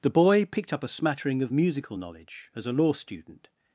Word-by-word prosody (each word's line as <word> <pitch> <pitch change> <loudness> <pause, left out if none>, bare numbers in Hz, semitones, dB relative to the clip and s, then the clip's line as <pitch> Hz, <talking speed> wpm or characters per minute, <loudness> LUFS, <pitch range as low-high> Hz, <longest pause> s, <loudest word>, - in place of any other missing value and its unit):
The 140 - +3
boy 195 +7 +6
picked 205 -5 -6
up 145 - -4
a - - -4
smattering 140 -2 -2
of 130 -1 -5
musical 140 - -1
knowledge 85 -4 -14
as 115 0 -11
a 120 - -3
law 155 +4 +3
student. 95 - -14
140 Hz, 210 wpm, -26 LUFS, 120-160 Hz, -, boy